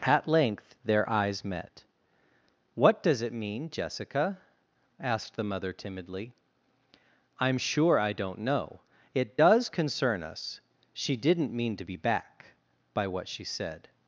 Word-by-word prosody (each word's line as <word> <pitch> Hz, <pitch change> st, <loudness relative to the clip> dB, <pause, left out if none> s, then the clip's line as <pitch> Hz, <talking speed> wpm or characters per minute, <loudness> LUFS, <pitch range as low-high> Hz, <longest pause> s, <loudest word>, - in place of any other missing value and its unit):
At 150 Hz, -, +4 dB
length 155 Hz, -10 st, +2 dB
their 105 Hz, -1 st, +3 dB
eyes 100 Hz, -2 st, +1 dB
met. 90 Hz, -4 st, -8 dB, 0.9 s
'What -, -, +6 dB
does -, -, +4 dB
it 120 Hz, 0 st, -3 dB
mean, 115 Hz, +7 st, -5 dB
Jessica?' 155 Hz, +3 st, -3 dB, 0.6 s
asked -, -, -3 dB
the 115 Hz, -, -3 dB
mother 95 Hz, -2 st, -4 dB
timidly. 95 Hz, +5 st, -10 dB, 1.0 s
'I'm 130 Hz, 0 st, +3 dB
sure 155 Hz, +6 st, +4 dB
I 105 Hz, 0 st, +1 dB
don't 95 Hz, -2 st, -5 dB
know. 135 Hz, +6 st, -2 dB, 0.3 s
It 130 Hz, +2 st, -2 dB
does 220 Hz, +10 st, +7 dB
concern 130 Hz, -, 0 dB
us. 80 Hz, -, -8 dB, 0.3 s
She 140 Hz, -, -1 dB
didn't 155 Hz, +3 st, +2 dB
mean 120 Hz, -3 st, -2 dB
to 95 Hz, -, -9 dB
be 95 Hz, 0 st, -9 dB
back, -, -, -3 dB, 0.4 s
by 100 Hz, -, 0 dB
what 95 Hz, -1 st, -5 dB
she -, -, -7 dB
said. -, -, -6 dB
115 Hz, 140 wpm, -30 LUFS, 100-145 Hz, 1.0 s, does